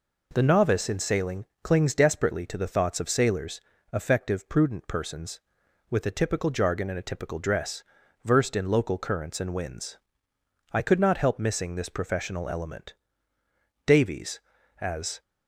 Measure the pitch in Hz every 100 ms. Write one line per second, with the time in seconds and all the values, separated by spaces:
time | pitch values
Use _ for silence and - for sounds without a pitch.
0 | _ _ _ 123 131 185 185 95 - 98
1 | - 101 92 95 - _ - 160 151 -
2 | 151 - 110 87 87 92 92 101 90 -
3 | 87 - 120 90 73 - _ _ _ 104
4 | - 123 - 98 - 151 151 98 - 85
5 | - 78 82 - _ _ _ _ _ 113
6 | 101 - 165 165 160 123 95 87 98 90
7 | - - - 82 95 101 78 - _ _
8 | _ _ 110 127 131 104 92 110 - 92
9 | - 92 87 - 92 90 78 58 - -
10 | _ _ _ _ _ _ _ 113 - 180
11 | 196 180 135 - 110 - 90 90 87 -
12 | 87 90 - 90 87 85 82 - - _
13 | _ _ _ _ _ _ _ _ - 147
14 | 113 71 - - _ _ _ _ 95 80
15 | - - _ _